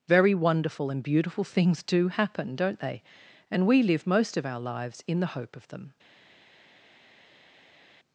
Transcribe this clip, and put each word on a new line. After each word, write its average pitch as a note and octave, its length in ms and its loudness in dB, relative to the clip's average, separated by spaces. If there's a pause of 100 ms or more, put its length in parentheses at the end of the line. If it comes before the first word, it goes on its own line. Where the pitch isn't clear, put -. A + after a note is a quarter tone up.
Very F#3 260 6
wonderful D#3+ 560 0
and C3+ 140 -4
beautiful E3 400 -2
things F3+ 400 2
do F3+ 260 0
happen, F3 460 -4
don't F#3+ 240 -4
they? B2+ 240 -8 (460)
And F#3 180 0
we C4 160 6
live E3+ 240 0
most G3+ 300 2
of C#3+ 80 -4
our B2 140 -6
lives A#2+ 480 -8
in E3+ 120 -2
the F3+ 80 0
hope - 280 -10
of B2+ 120 -20
them. C3 260 -16 (2250)